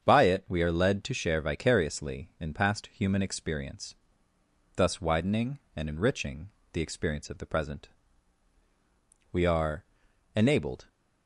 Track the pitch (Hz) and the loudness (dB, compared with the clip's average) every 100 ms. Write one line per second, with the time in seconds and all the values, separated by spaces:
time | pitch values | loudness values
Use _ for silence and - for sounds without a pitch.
0 | - 131 107 92 - 90 85 85 92 101 | 6 6 6 2 -2 0 2 4 2 2
1 | - 131 - 80 76 73 123 117 76 - | -4 -4 -2 -2 -2 0 2 4 2 -4
2 | 71 65 85 _ 82 73 101 104 - - | -8 -10 -12 _ -10 -2 0 -2 -8 -4
3 | 98 98 95 - - 76 67 - - - | 0 0 -2 -6 -6 -6 -6 -12 -18 -18
4 | _ _ _ _ _ _ _ - 90 - | _ _ _ _ _ _ _ 0 0 0
5 | 82 80 90 107 120 143 _ - 78 76 | 0 0 0 -2 -2 -8 _ -8 -6 0
6 | 117 - - 67 92 _ _ 85 78 - | 0 0 -10 -10 -16 _ _ -6 -6 -4
7 | 82 73 - 71 - 80 73 71 - _ | -4 -4 -8 -12 -4 -4 -4 -10 -14 _
8 | _ _ _ _ _ _ _ _ _ _ | _ _ _ _ _ _ _ _ _ _
9 | _ _ _ 90 87 82 78 76 _ _ | _ _ _ 0 2 2 0 -4 _ _
10 | _ _ _ 107 117 147 71 64 - _ | _ _ _ 2 2 2 -2 -10 -16 _
11 | _ _ | _ _